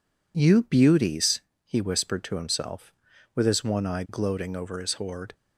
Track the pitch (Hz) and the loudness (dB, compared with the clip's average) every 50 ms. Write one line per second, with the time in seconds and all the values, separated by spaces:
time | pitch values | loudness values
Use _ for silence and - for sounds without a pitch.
0 | _ _ _ _ _ _ _ 160 147 160 196 233 233 _ - 127 127 143 170 165 | _ _ _ _ _ _ _ 2 4 6 6 6 4 _ 4 6 6 6 6 4
1 | 117 87 78 80 - - - - _ _ _ _ _ _ - 117 98 92 90 - | 2 -2 -2 -2 -2 -2 -2 -4 _ _ _ _ _ _ -2 -2 -2 0 -2 -4
2 | - - 98 90 - - 101 85 82 78 - - - - 95 - - _ _ _ | -2 -4 -6 -6 -6 -6 -8 -8 -6 -6 -6 -6 -6 -10 -12 -14 -16 _ _ _
3 | _ _ _ _ _ _ _ 123 113 113 107 - - 110 104 101 98 92 90 90 | _ _ _ _ _ _ _ 0 2 2 2 0 -2 -2 -2 -2 -2 -2 -4 -6
4 | 92 - - - 104 98 98 92 90 90 92 90 90 90 92 90 90 90 - - | -6 -8 -6 -4 -2 -2 -2 -4 -6 -8 -8 -8 -8 -8 -10 -8 -8 -8 -8 -6
5 | 104 95 90 90 92 104 - _ _ _ _ | -8 -10 -8 -12 -12 -14 -16 _ _ _ _